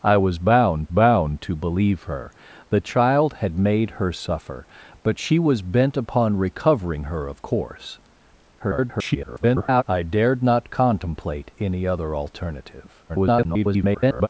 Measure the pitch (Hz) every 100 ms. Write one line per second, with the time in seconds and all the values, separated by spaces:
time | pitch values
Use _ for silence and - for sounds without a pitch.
0 | 107 104 95 85 90 120 113 80 76 87
1 | 117 110 78 73 - 80 85 87 101 92
2 | - 69 60 - - - - 104 - 127
3 | 123 139 151 - 101 82 101 107 110 -
4 | 92 85 - 80 - 65 - - - -
5 | 214 - - 160 160 120 90 120 135 143
6 | 117 123 113 101 92 - 160 139 87 78
7 | 73 80 69 71 - 113 69 - - -
8 | _ _ _ _ _ _ 104 110 127 117
9 | - - - - 117 127 - 127 - 92
10 | 85 104 120 131 123 120 - - 127 101
11 | 82 78 - 73 - _ 101 92 92 87
12 | 78 76 73 - 87 71 - 67 - _
13 | _ 87 95 117 87 92 104 98 95 101
14 | 127 -